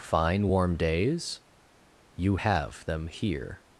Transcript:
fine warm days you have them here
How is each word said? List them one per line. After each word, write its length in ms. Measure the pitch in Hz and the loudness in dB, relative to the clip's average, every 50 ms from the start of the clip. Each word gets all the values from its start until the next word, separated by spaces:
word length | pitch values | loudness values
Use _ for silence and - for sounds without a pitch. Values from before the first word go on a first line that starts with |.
fine 460 | - - - 82 80 82 90 101 104 | -2 2 2 2 4 4 2 2 2
warm 300 | 92 95 92 90 87 85 | 4 4 4 4 2 2
days 640 | 82 85 80 80 82 101 127 165 170 - - - - _ _ _ _ _ _ _ _ - - - _ - - - | 0 0 0 2 2 0 0 0 -2 -6 -10 -12 -12 _ _ _ _ _ _ _ _ -20 -20 -20 _ -20 -18 -8
you 220 | - 87 98 98 | -2 2 2 2
have 500 | 85 - 110 98 80 71 53 - - - | 2 2 2 2 2 0 -4 -10 -10 -6
them 220 | - 82 80 80 | -6 -4 -4 -6
here 580 | 80 - - - 104 80 69 55 50 92 - - _ - | -8 -8 -4 -4 -2 -2 -4 -6 -10 -12 -16 -20 _ -20